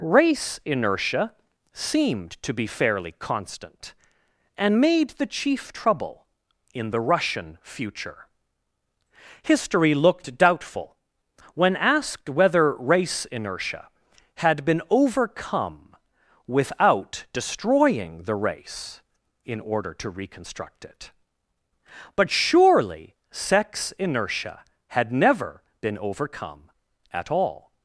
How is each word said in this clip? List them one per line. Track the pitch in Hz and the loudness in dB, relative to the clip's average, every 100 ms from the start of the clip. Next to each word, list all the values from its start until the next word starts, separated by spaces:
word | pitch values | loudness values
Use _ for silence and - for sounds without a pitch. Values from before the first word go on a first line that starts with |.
Race | 160 220 330 285 - - | 6 6 6 2 -4 -8
inertia | - 131 110 95 - 127 - _ _ _ _ | -4 0 2 0 -2 -2 -2 _ _ _ _
seemed | - - 311 285 113 85 - | -10 -2 2 2 0 -6 -10
to | - | -6
be | 117 | -4
fairly | 110 - 123 101 85 | -4 0 0 0 -4
constant, | - - 113 90 - 82 _ - _ _ _ _ _ _ - | -10 -4 -4 -4 -14 -16 _ -20 _ _ _ _ _ _ -4
and | 202 214 | 2 4
made | 302 330 302 | 4 4 0
the | - 285 | -4 -6
chief | - 285 269 - | -4 -2 -4 -6
trouble | - 226 160 85 - _ _ _ _ _ | -2 0 0 -4 -10 _ _ _ _ _
in | 127 110 | -8 -2
the | 113 | -2
Russian | 117 170 - 110 82 82 | 2 0 0 -6 -10 -18
future. | - - 104 - - - - _ _ _ _ _ _ _ _ _ - - | -18 -10 -10 -8 -14 -14 -20 _ _ _ _ _ _ _ _ _ -20 -12
History | - 311 - 190 160 | 2 2 2 2 4
looked | 143 170 180 - 127 | 6 4 4 -10 4
doubtful | 175 165 - - 73 _ _ _ _ _ - | 4 4 -6 -10 -12 _ _ _ _ _ -14
when | - 185 | 0 2
asked | 185 208 302 - - - | 2 0 0 -4 -10 -6
whether | 135 190 170 151 | 2 4 6 2
race | - 127 180 185 - - | 2 2 2 2 -6 -8
inertia | 123 104 90 - 80 - _ _ _ _ | -8 -6 -6 -8 -10 -16 _ _ _ _
had | - 170 151 | 0 0 2
been | 147 165 - | 0 -2 2
overcome | 240 277 240 226 - - 185 92 76 - _ _ _ _ _ | 2 4 2 -2 -4 -6 -4 -4 -8 -20 _ _ _ _ _
without | - 131 135 - 196 110 101 - - | -2 -2 -2 2 4 4 -2 -16 -8
destroying | 127 - - 208 277 294 143 85 80 | -8 -6 -4 2 4 4 2 -6 -10
the | 98 | -4
race | 104 101 - - - - - _ _ _ _ | -2 -2 -4 -12 -14 -14 -18 _ _ _ _
in | - 110 | -10 -10
order | 107 107 90 | -4 -4 -4
to | 80 113 | -10 -10
reconstruct | 90 98 - 85 - - _ | -10 -12 -12 -16 -14 -14 _
it; | - _ - _ _ _ _ _ _ _ _ - - | -20 _ -20 _ _ _ _ _ _ _ _ -20 -8
but | - 190 | -2 0
surely | - - 339 381 320 104 80 82 _ _ | 0 4 6 8 6 2 -8 -16 _ _
sex | - - 190 214 - - - | -12 0 0 0 -8 -10 -6
inertia | 190 127 98 - - 80 _ _ _ | -4 -2 -2 -6 -8 -14 _ _ _
had | 123 117 | -2 0
never | 127 - 220 92 - _ _ | 2 4 2 -4 -12 _ _
been | 107 104 | -6 -4
overcome | 101 98 147 - 87 73 76 _ _ _ _ | -6 -6 -8 -8 -12 -14 -20 _ _ _ _
at | 87 - | -8 -4
all. | 165 160 73 _ _ | -2 -2 -6 _ _